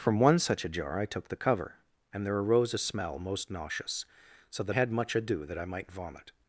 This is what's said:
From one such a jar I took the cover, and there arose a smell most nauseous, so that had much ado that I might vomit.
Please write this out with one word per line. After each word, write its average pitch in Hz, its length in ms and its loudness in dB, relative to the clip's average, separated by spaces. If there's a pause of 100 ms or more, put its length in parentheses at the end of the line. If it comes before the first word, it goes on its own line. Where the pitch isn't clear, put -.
From 107 180 4
one 147 200 8
such - 260 0
a 87 40 -4
jar 80 300 -4
I 104 60 0
took - 240 -8
the - 60 -4
cover, 98 400 0 (360)
and 101 140 -6
there 101 100 0
arose 113 380 4
a 107 60 -4
smell 82 400 -4
most 95 320 -6
nauseous, - 520 -6 (460)
so - 140 -6
that 98 120 -2
had 123 180 2
much 113 240 0
ado 107 300 0
that 80 140 -8
I 87 80 -4
might 90 260 -8
vomit. 85 420 -12 (160)